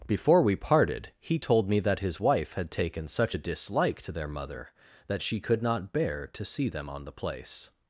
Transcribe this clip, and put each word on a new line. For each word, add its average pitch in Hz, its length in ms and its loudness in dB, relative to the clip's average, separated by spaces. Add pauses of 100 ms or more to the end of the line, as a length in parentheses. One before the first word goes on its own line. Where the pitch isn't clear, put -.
Before 151 340 6
we 104 140 4
parted 92 640 2
he 160 200 -2
told 113 300 4
me 104 100 4
that 95 200 2
his 95 220 -2
wife 110 340 2
had 87 160 -4
taken 80 380 -4
such - 280 0
a 90 40 -2
dislike 101 640 -2
to 95 100 -10
their 78 160 -6
mother 69 420 -8 (380)
that 98 140 -2
she 110 180 -2
could 110 220 2
not 113 300 -2
bear 73 360 -2
to - 180 -8
see 131 240 -2
them 73 200 -6
on 71 160 -8
the - 80 -10
place. - 580 -8 (200)